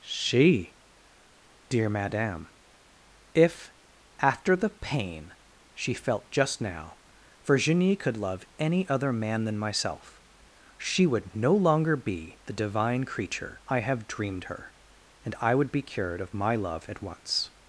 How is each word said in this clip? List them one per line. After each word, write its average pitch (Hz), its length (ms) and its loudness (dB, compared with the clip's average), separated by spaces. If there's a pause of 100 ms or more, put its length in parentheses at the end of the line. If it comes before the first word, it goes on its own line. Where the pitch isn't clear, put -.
'She? 127 720 4 (920)
Dear 113 180 2
Madame, 104 640 -4 (840)
if, 165 360 4 (460)
after 147 380 2
the 208 160 -2
pain 87 600 -6 (440)
she - 180 -4
felt - 380 -4
just - 280 0
now, 85 380 -8 (460)
Virginie 165 520 4
could 127 220 -4
love 95 300 -6 (100)
any 170 320 0
other 135 240 0
man 110 320 0
than 107 120 -2
myself, 104 600 -4 (580)
she - 280 2
would 113 300 0
no 117 180 4
longer 160 420 4
be 90 500 -6
the - 80 -8
divine 110 500 0
creature - 640 -6
I 127 140 0
have 117 260 -4
dreamed 98 380 -6
her, - 280 -12 (500)
and 113 160 -6
I 120 140 4
would 135 180 2
be 143 120 -2
cured 90 360 -4
of 95 140 -8
my 107 220 0
love 87 340 -4
at 104 140 -10
once." - 480 -6 (180)